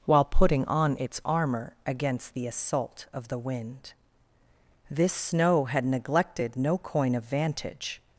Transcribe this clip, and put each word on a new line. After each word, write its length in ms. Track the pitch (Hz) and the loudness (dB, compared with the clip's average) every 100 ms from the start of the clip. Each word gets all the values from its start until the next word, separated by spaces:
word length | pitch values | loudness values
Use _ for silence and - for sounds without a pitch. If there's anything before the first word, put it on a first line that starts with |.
While 200 | - 151 | 4 4
putting 400 | 143 - 185 143 | 6 6 6 4
on 320 | - 156 156 | 0 0 0
its 260 | 135 131 - | 0 -6 -6
armor 500 | - 165 151 117 113 - | -2 0 0 -2 -6 -10
against 520 | - 127 143 123 - | -8 -4 -2 -4 -6
the 120 | 131 123 | -8 -8
assault 600 | - - 143 120 - - | -8 -4 -4 -4 -10 -14
of 160 | 135 117 | -12 -8
the 100 | 123 | -8
wind, 540 | 123 127 113 135 - - _ _ _ _ _ _ _ _ - | -6 -6 -8 -14 -20 -20 _ _ _ _ _ _ _ _ -8
this 220 | 147 180 | 0 0
snow 520 | - - 165 170 170 | 0 -2 2 4 4
had 200 | 127 139 | 2 0
neglected 720 | 127 131 113 156 180 - 117 127 | 0 -2 0 0 0 -4 -4 -2
no 220 | 139 180 | 0 -2
coign 380 | - 151 131 123 | -2 0 0 -2
of 80 | |
vantage. 760 | 113 139 156 147 - - - - _ | -2 -2 -2 -4 -10 -10 -12 -12 _